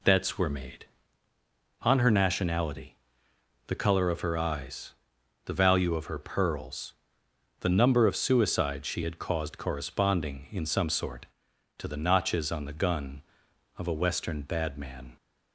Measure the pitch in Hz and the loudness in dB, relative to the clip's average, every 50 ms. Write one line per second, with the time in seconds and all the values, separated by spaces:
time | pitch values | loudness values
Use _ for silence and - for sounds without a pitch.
0 | - 101 95 95 - - - - 90 78 71 67 65 65 - - - _ _ _ | 6 4 4 4 2 -2 -2 -2 -2 0 0 -4 -6 -10 -12 -16 -20 _ _ _
1 | _ _ _ _ _ _ _ _ _ _ _ _ _ _ _ _ - 117 131 131 | _ _ _ _ _ _ _ _ _ _ _ _ _ _ _ _ 2 2 4 4
2 | 123 123 107 98 98 92 - - 92 85 85 85 82 76 69 - 67 - _ _ | 6 4 4 4 4 2 2 0 0 0 0 0 0 -2 -4 -8 -12 -14 _ _
3 | _ _ _ _ _ _ _ _ _ _ _ _ _ - 120 - - 107 98 95 | _ _ _ _ _ _ _ _ _ _ _ _ _ -6 -6 0 2 2 4 4
4 | 92 90 85 80 - 85 82 82 82 82 78 73 67 67 - - - - _ _ | 2 2 0 0 -2 -2 0 0 0 0 -2 -4 -6 -8 -10 -12 -12 -16 _ _
5 | _ _ _ _ _ _ _ _ _ - - - 95 92 92 92 92 87 82 80 | _ _ _ _ _ _ _ _ _ -6 2 4 6 6 6 4 4 2 0 -2
6 | 76 - 82 73 - - - 101 95 85 78 73 65 65 - - - - _ _ | -2 -6 -8 -8 -8 -6 -2 0 0 0 0 -2 -6 -10 -10 -10 -12 -12 _ _
7 | _ _ _ _ _ _ _ _ _ _ _ _ - 92 92 95 117 135 123 123 | _ _ _ _ _ _ _ _ _ _ _ _ 0 2 4 6 6 6 6 6
8 | 113 101 - - - - 131 123 107 92 - - 76 71 73 73 76 - - 85 | 4 4 2 0 0 2 4 4 4 2 2 0 0 0 -2 -6 -8 -6 -4 -4
9 | 85 85 80 _ - - 90 80 78 76 - - - 92 78 73 71 - - - | -4 -4 -6 _ -4 -2 -2 -2 -2 -4 -8 -6 -4 -4 -4 -4 -6 -6 0 2
10 | 98 98 98 87 78 76 71 69 71 - 107 95 80 - - 101 87 80 - - | 2 2 2 2 0 -2 -6 -8 -12 -8 -6 -6 -4 -2 0 0 0 0 -2 -2
11 | - 67 62 62 - _ _ _ _ _ _ _ _ _ _ - - 76 73 76 | -4 -6 -8 -10 -16 _ _ _ _ _ _ _ _ _ _ -10 -8 -6 -4 -2
12 | 78 87 92 92 - - - 85 76 - 82 78 73 71 73 78 95 90 85 76 | 2 2 2 2 2 0 -2 -2 -2 -2 -4 -4 -6 -8 -4 -2 0 0 0 -2
13 | 71 67 69 71 - _ _ _ _ _ _ _ _ _ _ - - 90 82 78 | -4 -6 -10 -12 -16 _ _ _ _ _ _ _ _ _ _ -6 -4 -4 -2 0
14 | 87 90 87 - - - 78 76 71 - 87 82 80 78 71 73 71 67 67 69 | 0 0 0 -2 -4 -4 -4 -4 -4 -4 -4 -2 -2 -4 -4 -8 -10 -10 -10 -12
15 | 71 71 - _ _ _ _ _ _ _ | -14 -16 -18 _ _ _ _ _ _ _